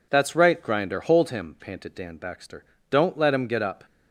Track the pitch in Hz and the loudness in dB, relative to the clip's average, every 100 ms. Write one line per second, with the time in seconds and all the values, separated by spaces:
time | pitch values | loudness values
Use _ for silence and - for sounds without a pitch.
0 | _ 139 143 151 175 165 - 104 95 95 | _ 0 0 4 4 4 -2 -4 -2 -6
1 | - 165 160 113 80 - - 92 87 - | 2 2 2 -6 -8 -14 -14 -12 -14 -14
2 | 87 82 90 85 - 80 _ _ _ 139 | -14 -12 -12 -14 -16 -20 _ _ _ 2
3 | 180 151 147 135 120 117 101 92 - _ | 2 2 2 2 -2 -2 -4 -6 -20 _
4 | _ | _